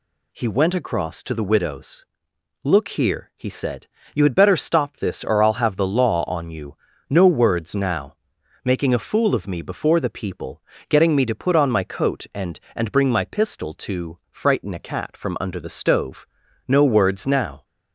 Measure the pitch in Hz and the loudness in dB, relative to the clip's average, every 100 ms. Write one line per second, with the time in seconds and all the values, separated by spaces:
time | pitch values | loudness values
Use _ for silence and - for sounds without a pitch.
0 | _ _ _ - 120 101 165 175 - 110 | _ _ _ -6 -2 2 0 0 -4 -4
1 | 80 - - 110 98 107 82 69 - - | -4 -6 -6 -4 2 2 2 -6 -10 -14
2 | _ _ _ _ _ _ 135 196 - - | _ _ _ _ _ _ 2 2 2 -2
3 | 117 78 - _ 107 - 82 69 - _ | 0 -2 -8 _ -8 -6 -6 -8 -16 _
4 | _ - 147 127 202 185 - 160 143 _ | _ 0 2 4 4 4 0 0 -2 _
5 | 95 - - 107 107 107 117 95 95 107 | -4 -4 0 4 4 2 -2 0 0 2
6 | 123 87 - 87 82 78 73 - _ _ | 2 0 -2 -6 -6 -10 -12 -16 _ _
7 | _ 147 185 135 117 87 82 101 95 82 | _ 4 4 6 2 2 -2 -4 -2 -4
8 | 69 _ _ _ _ _ 123 131 139 123 | -8 _ _ _ _ _ -2 0 2 0
9 | - 220 226 120 101 87 76 - 156 165 | 0 0 2 0 -2 -6 -6 -2 2 2
10 | 127 - 101 - 67 69 _ - _ 147 | 0 -4 -8 -6 -10 -12 _ -20 _ 2
11 | 165 147 117 107 180 165 143 110 95 - | 4 2 0 -2 0 2 2 0 -2 -2
12 | 135 73 - 101 92 78 _ - 113 139 | -2 -2 -10 -6 -6 -8 _ -6 0 2
13 | 139 110 92 - 220 - 78 - - 92 | 2 0 -2 -2 -2 -2 -8 -8 -6 -6
14 | 85 80 _ - 143 135 101 87 - 139 | -6 -10 _ -2 0 0 -4 -8 -6 -8
15 | - - 98 90 95 87 80 - - 120 | -8 -8 -6 -2 -4 -6 -8 -4 0 0
16 | 69 - - _ _ _ - 135 147 107 | -2 -10 -20 _ _ _ 0 2 4 4
17 | 95 98 131 139 87 71 _ _ _ | 4 0 -2 -2 -2 -8 _ _ _